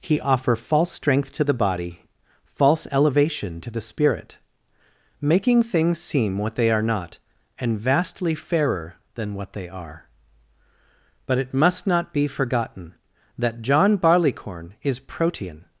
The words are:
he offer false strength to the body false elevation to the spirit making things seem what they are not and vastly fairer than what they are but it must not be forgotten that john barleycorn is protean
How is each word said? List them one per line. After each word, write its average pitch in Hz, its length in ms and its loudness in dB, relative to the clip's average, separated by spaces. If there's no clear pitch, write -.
he 151 180 -2
offer 127 360 0
false 156 360 0
strength 139 420 0
to 156 100 -2
the 139 100 0
body 90 480 -2
false 147 480 2
elevation 139 680 0
to - 80 -10
the 113 100 -6
spirit - 580 -2
making 196 420 4
things 170 380 0
seem 107 360 0
what 104 180 -4
they 113 160 2
are 110 100 2
not 107 380 -2
and 117 200 -2
vastly 160 540 -2
fairer 120 600 -2
than 104 220 -6
what 98 180 -8
they 92 160 -8
are 82 380 -12
but 127 100 2
it 127 160 -4
must 156 320 2
not 175 260 0
be 147 160 0
forgotten 117 680 -4
that 117 240 -2
john 151 340 4
barleycorn 151 880 0
is 131 180 -2
protean 92 680 -6